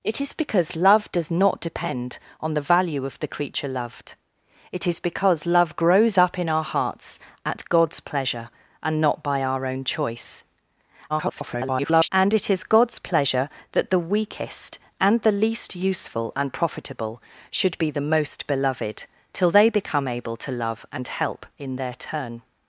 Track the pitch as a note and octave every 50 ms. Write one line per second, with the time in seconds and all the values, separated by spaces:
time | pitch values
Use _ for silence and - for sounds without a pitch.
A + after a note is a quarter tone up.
0 | _ G3+ A3 - C#4 - - - D4+ - - G3 E3 - - E3 F3+ F#3+ G#3 A3
1 | G#3 - - F3 D#3+ - E3 F3 F#3+ G3+ - - - - _ - - E3 C#3+ B2
2 | B2 B2+ - - - - - _ - D#3+ D#3 D3+ C#3+ - F3 F3 F#3 F3 D3 C#3
3 | B2+ C3+ - - D#3 C#3+ - - D3+ B2+ - - - C#3 C3 B2+ A#2+ A#2+ - -
4 | - - - _ _ _ _ _ _ _ _ _ _ - - F3 - F3+ E3 -
5 | - E3+ - - - G3 F3 D3+ - F3 F3 F3 F3 D#3+ - - E3 E3+ F3+ G3+
6 | A3+ A#3 F#3+ F#3 F3+ F3 - F3+ F3 E3 D#3 D#3+ D#3 - - C#3+ B2+ A#2 - -
7 | - - - - - - - _ _ D3+ - - - - - E3+ E3 D#3 - -
8 | _ - - C#3 C3+ - - A#2+ A#2 - _ _ _ _ _ _ - D#3 D#3 D#3
9 | D#3 D3 - - - C#3+ C#3 C3+ C3+ C3 C3 C3 C3 C3 C3 C3 C3+ - - -
10 | D3 A#2+ A#2 - - - - - - _ _ _ _ _ _ _ _ _ _ -
11 | - _ D#3 D#3 - - - - C#3 - - A#2+ B2 C3+ C3 C3 C#3 - E3 E3
12 | E3 - - F#3 F#3+ G3+ A3 G#3 - - G3 F#3 - - A3+ A3 A#3+ A3+ - -
13 | - - F3+ D#3 C#3 - - B2+ C3+ C#3+ - - - _ - - - _ F#3+ F3+
14 | E3 E3 G3 G#3+ G#3+ _ - - A#2 A2+ - - - - - - _ _ _ _
15 | F#3 G3 A3+ A3+ - A3 G#3 G3+ G#3+ A3+ A3+ - - - - F3+ F3+ G3 F#3 -
16 | - - - A2+ A#2 - - C3+ C#3+ C3+ - - E3+ D#3+ - - - - A#2+ -
17 | A2+ A2 A2+ - _ - - - - _ - - - F#3 - _ E3 D#3 C3+ D3+
18 | C#3+ D3 D#3+ D#3 D3+ - - - - - C#3 C3+ C#3 C3+ C3 - A#2+ G#2+ G#2+ -
19 | - _ _ _ _ _ - - F#3 E3+ E3 G#3 G#3+ A3+ G#3+ G#3 - - - D3
20 | C#3 C3 A#2+ B2 - A#2 A#2 - - - B2+ A#2+ A#2+ A2+ A2+ - - _ - C3
21 | B2+ - - - D#3 A#2+ - - - - _ _ C#3+ C3+ C3 B2+ C3 B2+ B2 _
22 | - - - D3+ C3 A#2 A#2 A#2 _ _ _ _ _